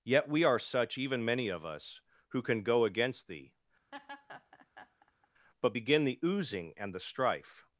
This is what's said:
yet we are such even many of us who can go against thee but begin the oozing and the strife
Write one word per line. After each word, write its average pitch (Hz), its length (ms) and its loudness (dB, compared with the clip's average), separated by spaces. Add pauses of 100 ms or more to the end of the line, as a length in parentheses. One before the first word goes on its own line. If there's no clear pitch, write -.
yet 135 240 4
we 151 160 2
are 131 160 6
such - 380 -2
even 131 280 -2
many 120 220 0
of 85 180 -4
us 78 360 -10 (280)
who 131 120 -2
can 110 220 -2
go 117 220 4
against 113 420 -2
thee 71 260 -14 (2000)
but 113 140 2
begin 131 320 2
the 127 180 0
oozing 143 540 -2
and 101 180 -8
the 92 60 -8
strife - 640 -2 (140)